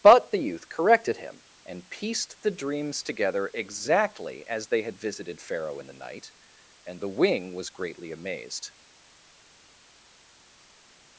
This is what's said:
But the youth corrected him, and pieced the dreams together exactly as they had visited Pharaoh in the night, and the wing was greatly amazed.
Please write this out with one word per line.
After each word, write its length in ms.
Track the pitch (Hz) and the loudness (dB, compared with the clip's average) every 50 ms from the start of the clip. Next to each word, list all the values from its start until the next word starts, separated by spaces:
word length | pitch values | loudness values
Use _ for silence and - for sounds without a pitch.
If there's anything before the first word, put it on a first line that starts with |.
| - | 12
But 280 | 202 233 247 247 - | 12 12 12 8 2
the 80 | - 190 | -2 -2
youth 280 | 143 101 85 82 - | 0 -2 -4 -6 -10
corrected 500 | - - - 165 202 233 220 - 123 110 | -10 -4 2 6 6 6 6 6 -2 -2
him, 260 | - - 62 - - - - - - - | -2 -6 -12 -14 -16 -20 -20 -20 -20 -14
and 240 | - 90 90 90 | -12 -12 -12 -12
pieced 540 | - - - 202 220 226 - - - - - | -14 -12 -8 -6 -4 -4 -4 -6 -8 -12 -4
the 80 | - 214 | -4 -4
dreams 540 | 180 151 135 139 143 147 147 147 143 - - | -2 -2 -4 -4 -4 -4 -4 -4 -6 -6 -6
together 480 | - 123 110 104 95 92 98 98 98 - | -6 -2 0 0 2 2 0 -2 -2 -4
exactly 920 | 117 104 98 101 98 104 127 160 196 214 202 - - 90 73 62 67 - | -6 -8 -8 -10 -8 0 2 2 2 2 0 -4 -10 -10 -10 -10 -10 -8
as 220 | - 117 113 113 - | -6 -6 -6 -2 0
they 120 | 120 113 | 0 0
had 160 | 107 117 101 | 0 -2 -8
visited 420 | - - 107 98 - 95 85 82 69 | -6 -6 -6 -6 -6 -10 -10 -10 -12
Pharaoh 400 | - - 95 82 80 76 71 | -8 -6 -4 -4 -4 -4 -6
in 100 | 71 69 | -8 -12
the 120 | 65 65 65 | -14 -16 -14
night, 320 | 65 60 71 107 - - - - - - - - - - - - - | -14 -12 -12 -14 -16 -18 -20 -20 -20 -20 -20 -20 -20 -20 -20 -16 -14
and 140 | - 92 87 | -14 -10 -6
the 80 | 101 101 | -8 -6
wing 440 | 95 113 170 202 165 101 90 92 90 | 2 2 2 2 2 -2 -4 -8 -10
was 160 | 90 87 - | -10 -10 -10
greatly 440 | - - 92 85 78 - 87 80 80 | -8 -8 -8 -8 -8 -10 -12 -12 -12
amazed. 580 | 80 87 95 90 69 58 64 - - - - - - - - - - - - - - - - - - - - - - - - - - - - - - - - - - - - - - - - - - - - - - - - - - - - - | -10 -8 -8 -8 -8 -10 -12 -12 -12 -12 -14 -18 -20 -20 -20 -20 -20 -20 -20 -20 -20 -20 -20 -20 -20 -20 -20 -20 -20 -20 -20 -20 -20 -20 -20 -20 -20 -20 -20 -20 -20 -20 -20 -20 -20 -20 -20 -20 -20 -20 -20 -20 -20 -20 -20 -20 -20 -20 -20 -20